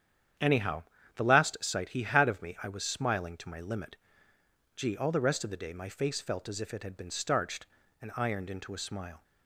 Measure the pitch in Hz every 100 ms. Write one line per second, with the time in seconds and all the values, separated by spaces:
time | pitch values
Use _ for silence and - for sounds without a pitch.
0 | _ _ _ _ 147 131 101 78 - _
1 | - - 117 135 160 - - 98 92 127
2 | 107 143 127 104 85 - 104 98 - -
3 | 131 104 87 87 92 82 87 110 82 -
4 | _ _ _ _ _ _ _ - 127 98
5 | 143 165 123 151 107 92 82 90 92 -
6 | 143 139 - 92 - 101 110 110 98 95
7 | 90 - - 135 85 - - _ _ _
8 | 110 123 120 101 92 95 - 98 - 101
9 | 87 82 _ _